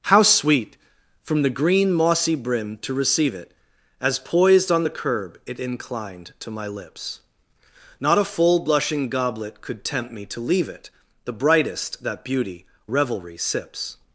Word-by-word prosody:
How 205 Hz, +2 st, +8 dB
sweet 150 Hz, -, +5 dB, 0.5 s
from 150 Hz, -1 st, 0 dB
the 140 Hz, -, +3 dB
green 180 Hz, +9 st, +2 dB
mossy 165 Hz, 0 st, +3 dB
brim 120 Hz, -5 st, -4 dB
to 130 Hz, +5 st, -6 dB
receive 140 Hz, -1 st, +2 dB
it 85 Hz, -, -14 dB, 0.5 s
As 135 Hz, +1 st, +1 dB
poised 185 Hz, +6 st, +4 dB
on 165 Hz, -1 st, +3 dB
the 155 Hz, -, -1 dB
curb -, -, -4 dB
it -, -, -9 dB
inclined 110 Hz, -8 st, -8 dB
to 115 Hz, -, -10 dB
my 105 Hz, -1 st, -7 dB
lips! 100 Hz, 0 st, -9 dB, 0.8 s
Not 145 Hz, +8 st, +3 dB
a 205 Hz, -, +5 dB
full 175 Hz, -3 st, +2 dB
blushing 150 Hz, -3 st, 0 dB
goblet 115 Hz, -5 st, -4 dB
could -, -, -9 dB
tempt 120 Hz, 0 st, -3 dB
me 105 Hz, -2 st, -11 dB
to 115 Hz, -, -7 dB
leave 170 Hz, +6 st, 0 dB
it, -, -, -14 dB, 0.3 s
The 120 Hz, -, -6 dB
brightest 150 Hz, +6 st, +1 dB
that -, -, -5 dB
beauty 100 Hz, -9 st, -4 dB, 0.2 s
revelry 110 Hz, -9 st, -2 dB
sips. -, -, -3 dB
135 Hz, 155 wpm, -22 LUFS, 115-165 Hz, 0.8 s, How